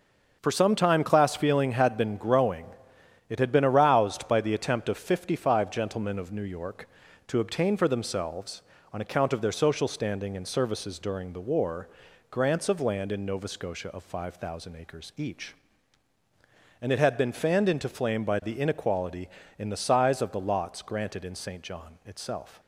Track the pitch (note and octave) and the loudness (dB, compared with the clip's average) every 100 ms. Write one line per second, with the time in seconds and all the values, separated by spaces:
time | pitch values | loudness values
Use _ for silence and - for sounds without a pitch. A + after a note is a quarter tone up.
0 | _ _ _ _ D3 - F#3+ G#3+ F3 D#3+ | _ _ _ _ -2 4 4 6 6 4
1 | D3 D#3 C#3+ - D3 C#3+ C3+ A#2+ B2+ A2+ | 6 6 6 4 4 4 2 4 2 4
2 | A2 G2+ G#2+ C3 A#2+ E2 E2 - - _ | -2 0 2 4 4 0 -10 -20 -20 _
3 | - _ _ A2+ B2+ C#3+ C3+ C3+ D3 B2+ | -20 _ _ -2 4 4 6 6 8 6
4 | G2+ - - A2+ G#2+ G#2+ - A#2+ A2 G#2 | 4 -2 2 2 2 -2 0 -2 -2 -6
5 | - F3+ - E3+ C#3+ A2+ G2+ A#2 G#2+ A#2 | -2 -4 -2 -2 2 2 2 -2 -4 -4
6 | G2+ G2 F2+ G#2 G2+ F2 F2 - - - | -4 -6 -6 -8 -8 -8 -10 -10 -20 -20
7 | - - - A#2+ A2 - F3+ G3+ E3+ B2 | -20 -20 -2 -2 0 0 0 2 2 0
8 | G#2+ G2 E2 E2+ G2+ - _ - _ G#2+ | -2 -4 -4 -8 -12 -16 _ -20 _ -10
9 | G#2+ D3 C3+ A#2+ G#2+ - D3+ D3 C3 - | -2 0 2 2 -2 2 0 2 -4 -2
10 | G#2+ G2+ G2+ G2 F#2 - B2 G#2 G#2 F#2 | -4 -2 -6 -8 -4 -2 -2 -4 -8 -8
11 | G#2 F#2+ F2+ F2+ G2 D#3+ F#2 E2+ F#2 - | -6 -6 -8 -10 -4 -2 -2 -4 -12 -20
12 | - - _ B2 C3 E3 - F#3 B2 G2+ | -20 -20 _ 0 0 0 0 0 0 0
13 | G2 G2+ G2 G2 G2+ - F2+ E2 F#2+ F#2+ | -4 -4 -4 -4 -6 -8 -10 -8 -10 -14
14 | - F2+ F2 - F2 E2+ F2 E2 E2 E2 | -10 -8 -8 -8 -10 -10 -12 -16 -16 -16
15 | - - D3 E2+ - - _ _ _ _ | -16 -10 -10 -10 -16 -18 _ _ _ _
16 | _ _ _ _ _ _ _ _ B2 B2 | _ _ _ _ _ _ _ _ -2 4
17 | C#3+ A#2+ B2 - D#3+ F#3 G3+ D3+ - - | 4 4 -2 0 0 2 2 0 -4 -2
18 | A#2+ A2 G#2+ G#2 A2 A2+ D3 - A#2 F#2 | -2 0 0 -2 -2 -2 -2 0 0 0
19 | F2+ F2+ F2+ - - - G#2+ G2 - B2+ | -2 -8 -12 -16 -20 -10 -8 -6 2 4
20 | C3 C3+ A2 G#2 F#2+ G2 F2 - - G#2+ | 4 2 -2 -4 0 -2 -2 -10 -8 -6
21 | G#2 F#2+ F2+ F#2 - F2+ - F2 E2 E2 | -4 -6 -10 -10 -10 -12 -12 -14 -14 -20
22 | - - - G2+ - - | -18 -14 -8 -8 -10 -20